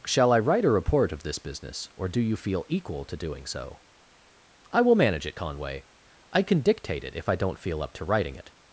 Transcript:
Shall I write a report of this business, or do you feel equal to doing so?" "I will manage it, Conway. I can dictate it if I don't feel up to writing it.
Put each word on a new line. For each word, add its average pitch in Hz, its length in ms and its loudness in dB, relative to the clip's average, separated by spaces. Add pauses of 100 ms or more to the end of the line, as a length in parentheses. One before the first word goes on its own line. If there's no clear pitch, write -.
Shall 123 280 4
I 117 60 6
write 175 260 2
a 143 60 6
report 107 400 4
of 76 120 -10
this - 160 -6
business, - 560 -12
or 92 140 -4
do 87 100 0
you 110 160 2
feel 95 320 -4
equal 90 380 -6
to - 100 -8
doing 73 300 -8
so?" - 360 -12 (880)
"I 226 100 4
will 240 140 6
manage 104 300 2
it, - 120 -8
Conway. 71 520 -8 (460)
I 190 100 4
can 180 180 2
dictate 107 440 0
it 64 120 -10
if - 120 -4
I 95 60 2
don't 92 240 -2
feel 78 240 -4
up 71 120 -8
to - 100 -10
writing 85 300 0
it. - 180 -16 (200)